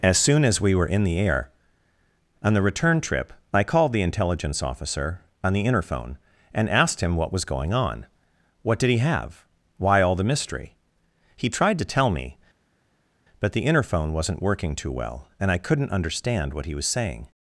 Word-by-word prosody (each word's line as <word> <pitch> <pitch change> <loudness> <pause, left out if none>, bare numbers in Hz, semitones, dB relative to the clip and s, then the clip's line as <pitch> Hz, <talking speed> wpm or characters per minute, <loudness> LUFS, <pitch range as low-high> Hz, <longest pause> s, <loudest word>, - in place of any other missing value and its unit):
As 95 -1 +6
soon 145 +1 +6
as 115 -8 +4
we 100 -1 +4
were 90 -2 +2
in 100 +3 +1
the 85 -3 0
air, 100 -9 0 0.9
on 105 +1 +4
the 100 - +3
return 165 - +3
trip, - - -3 0.2
I 100 0 +5
called 160 +3 +3
the 110 - +2
intelligence 85 -4 -2
officer 70 +5 -5 0.2
on 95 -1 +1
the 100 +1 0
interphone 80 - -1 0.4
and 110 0 +1
asked 165 +8 +4
him 85 -1 0
what 80 -1 -2
was 95 -1 -2
going - - -4
on. - - -2 0.6
What 115 +1 +1
did 130 - +3
he 125 - +4
have? 120 - -2 0.3
Why 100 +1 +5
all 90 0 +3
the 95 - -2
mystery? 140 +7 -2 0.6
He - - -2
tried - - +2
to - - -3
tell - - +2
me, 65 -1 -6 1.0
but - - -1
the - - -1
interphone 80 -2 +2
wasn't 80 +2 -3
working 95 -6 -2
too 70 - -6
well 60 +3 -8
and 95 -1 0
I 90 - +3
couldn't 140 - -1
understand 85 - -2
what - - -8
he 80 -3 -7
was 70 - -4
saying. - - -2
95 Hz, 190 wpm, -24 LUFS, 80-110 Hz, 1.0 s, As